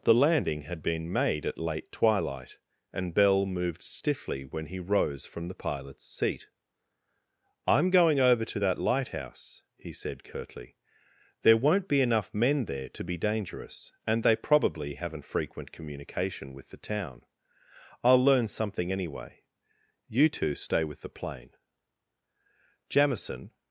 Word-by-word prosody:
The 115 - +7
landing 140 - +3
had 80 +2 -7
been 80 +1 -2
made 75 - +1
at - - -3
late 80 -1 -4
twilight, 85 - 0 0.3
and 90 -2 -4
Bell 100 0 +5
moved 90 -3 -3
stiffly 65 - -3
when 80 +4 -6
he 95 +3 -6
rose 90 -7 0
from 85 0 -7
the 90 +1 -9
pilot's 70 -2 -5
seat. - - -3 1.2
"I'm 175 +6 +4
going 170 -6 +6
over 125 -3 +5
to 105 - -4
that 95 -2 +1
lighthouse," 135 0 -3
he - - -10
said - - -6
curtly. - - -10 0.6
"There 115 0 +8
won't 170 - +2
be 140 -1 +4
enough 115 -6 +2
men 125 +5 +2
there 65 -8 -5
to - - -7
be 85 0 -4
dangerous 105 -1 -4 0.2
and 110 +1 +2
they 110 - +5
probably 75 - +2
haven't 80 -1 -7
frequent - - -5
communication 70 -2 -6
with 70 - -14
the - - -15
town. 90 - -5 0.8
I'll 125 +1 +7
learn 130 -4 +5
something, 95 -4 -2
anyway. 95 -6 -6 0.6
You 140 +8 +5
two 75 - -1
stay 80 - 0
with 75 -2 -7
the - - -11
plane." - - -8 1.3
Jamison 140 -4 +1
95 Hz, 145 wpm, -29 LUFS, 75-120 Hz, 1.3 s, There